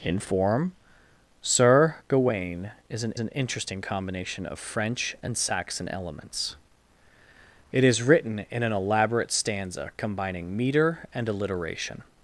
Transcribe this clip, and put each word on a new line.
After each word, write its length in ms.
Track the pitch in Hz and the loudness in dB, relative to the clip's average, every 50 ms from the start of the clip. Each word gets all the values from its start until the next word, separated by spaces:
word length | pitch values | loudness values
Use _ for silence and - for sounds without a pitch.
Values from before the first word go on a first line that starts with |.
| - | 0
In 140 | - 87 | 0 -2
form 560 | 95 - - 101 92 95 101 110 127 170 185 - _ _ - - - - _ _ _ _ _ _ _ | -2 -2 0 0 2 2 2 2 2 0 -2 -6 _ _ -20 -20 -20 -20 _ _ _ _ _ _ _
Sir 540 | - - - - 123 123 127 143 160 160 151 - - | -4 -2 4 6 8 10 10 8 8 6 2 -6 -2
Gawain 640 | _ 139 135 127 127 117 98 90 87 87 87 92 104 - - _ _ | _ 2 4 4 4 2 0 -4 -4 -6 -6 -8 -10 -12 -16 _ _
is 140 | - 110 117 | -6 -4 -4
an 100 | 113 - - | -4 -4 -4
an 100 | 113 - - | -6 -4 -2
interesting 460 | 143 131 117 - 113 - - 95 95 | -4 -4 -2 -4 -6 -6 -8 -8 -8
combination 680 | - - 107 98 95 95 95 92 90 - - - 90 | -6 -4 -4 -4 -2 -4 -6 -6 -6 -6 -8 -8 -8
of 140 | - - - | -8 -8 -10
French 560 | - - - 113 107 110 120 - - - - - | -12 -6 -4 -2 -2 -2 -2 -4 -4 -6 -6 -8
and 160 | - 123 117 | -8 -6 -4
Saxon 520 | - - - 107 90 87 - - - 92 - | -2 -2 -2 -2 -4 -4 -6 -8 -8 -6 -6
elements. 640 | - 95 92 85 73 71 - - - - - - - - _ _ _ _ _ _ _ _ _ _ _ _ - - - - - - - - - _ | -6 -6 -8 -8 -10 -12 -14 -12 -8 -6 -6 -6 -8 -12 _ _ _ _ _ _ _ _ _ _ _ _ -20 -20 -20 -20 -20 -20 -20 -20 -16 _
It 100 | - 131 | 2 4
is 200 | 127 127 117 110 | 6 6 4 4
written 420 | 120 131 160 170 - 113 107 104 95 _ | 6 6 6 6 6 -2 -6 -6 -6 _
in 140 | 117 120 | -2 -2
an 80 | 120 113 | 0 0
elaborate 600 | 107 98 95 101 107 110 110 110 117 117 - - | 0 0 0 2 4 4 4 4 2 0 0 0
stanza 560 | - - - 117 104 98 98 92 85 - 71 - - | -2 -2 -2 -2 -2 -2 -4 -6 -8 -8 -10 -10 -8
combining 580 | - - 110 101 98 95 95 92 87 85 87 95 | -6 -6 -4 -4 -4 -4 -4 -4 -6 -8 -6 -4
meter 440 | 110 123 131 139 151 156 160 165 - - - | -2 -2 2 4 4 2 2 0 -4 -12 -10
and 140 | - 135 117 | -6 -4 -2
alliteration. 800 | 110 104 98 101 98 95 90 85 85 90 - - - - - - _ _ _ | -2 -2 -2 -2 -2 -2 -4 -4 -6 -6 -8 -8 -10 -10 -14 -16 _ _ _